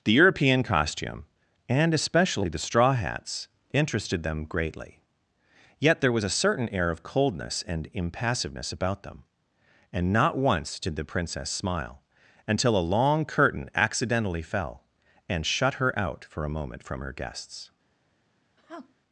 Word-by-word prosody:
The 105 - +4
European 135 -5 +7
costume, 75 -8 -1 0.4
and 155 +7 +4
especially 155 - +2
the 80 - -6
straw 120 - +4
hats, 75 - -4 0.2
interested 115 - 0
them 80 -1 -4
greatly. 80 0 -6 0.8
Yet 160 +4 +4
there 135 -2 +5
was 115 -3 0
a 100 - -1
certain 190 - +2
air 90 -4 0
of 85 0 -9
coldness 85 - -1
and 80 -3 -6
impassiveness 95 - -3
about 95 +2 -4
them, - - -16 0.7
and 90 +2 -1
not 140 +8 +4
once 135 0 +1
did - - -5
the 80 - -5
princess 85 +2 -5
smile, 80 -8 -4 0.4
until 110 0 +3
a 85 -2 -1
long 140 - +3
curtain 70 - +2
accidentally 100 -8 +1
fell, 80 - -6 0.4
and 80 - -2
shut 130 - +2
her 130 -3 0
out 95 -6 -4
for 75 - -6
a 75 +1 -5
moment 70 -6 -9
from 65 - -8
her 65 -1 -8
guests. - - -11
100 Hz, 145 wpm, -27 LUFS, 80-130 Hz, 0.8 s, European